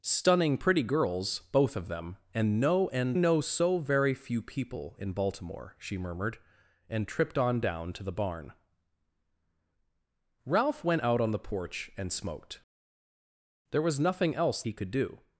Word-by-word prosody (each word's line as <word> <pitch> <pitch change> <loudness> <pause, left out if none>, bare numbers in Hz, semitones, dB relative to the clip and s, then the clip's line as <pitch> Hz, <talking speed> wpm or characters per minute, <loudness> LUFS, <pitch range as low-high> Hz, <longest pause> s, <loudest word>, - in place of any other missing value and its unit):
Stunning 170 -6 +4
pretty 185 +2 +4
girls, 95 - 0
both 135 -1 +4
of 90 - -5
them, 85 +2 -8 0.2
and 110 -1 +2
no 180 +8 +4
end 125 -1 0
know 170 -3 +5
so 170 +4 +2
very 140 -3 +3
few 130 -3 -4
people 125 +2 -7
in 100 -1 -5
Baltimore," 100 -3 -5
she 100 - -6
murmured, 90 +5 -5 0.5
and 110 -3 -2
tripped 160 +6 -1
on 125 -2 +2
down 85 -4 -3
to 100 - -11
the 95 - -5
barn. 85 -5 -5 1.9
Ralph 240 - +2
went 170 -2 +2
out 120 0 +3
on 115 -1 +2
the 105 - -1
porch 95 -7 -7
and 95 -3 -6
smoked. - - -6 1.1
There 150 - +2
was 160 -4 +1
nothing 180 -1 +2
else 165 +1 +1
he 115 - -4
could 100 -3 -8
do. - - -2
120 Hz, 155 wpm, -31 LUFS, 100-155 Hz, 1.9 s, know